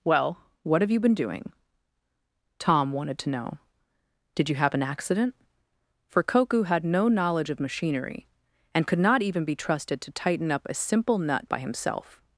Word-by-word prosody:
"Well, 165 +1 +2 0.2
what 160 -2 +3
have 205 - +3
you 230 +1 +3
been 235 0 +5
doing?" - - -4 1.0
Tom 150 -6 +3
wanted 140 0 -5
to - - -3
know. 125 -4 -5 0.7
"Did 160 -1 0
you 150 - +1
have 140 0 +2
an 135 - +1
accident?" 185 - -1 0.7
For - - +2
Koku 245 -2 +3
had 175 -4 +1
no 180 +6 +2
knowledge 175 -8 +2
of 150 - -6
machinery, 140 - -4 0.5
and 165 -1 +2
could 180 - +1
not 215 +9 +5
even 190 -5 -1
be 155 -1 -2
trusted 145 -3 -3
to 140 - -11
tighten 165 0 -1
up 140 - -1
a - - -6
simple 225 0 +1
nut 145 -6 -1
by - - -1
himself. - - -6
165 Hz, 175 wpm, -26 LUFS, 145-200 Hz, 1.0 s, been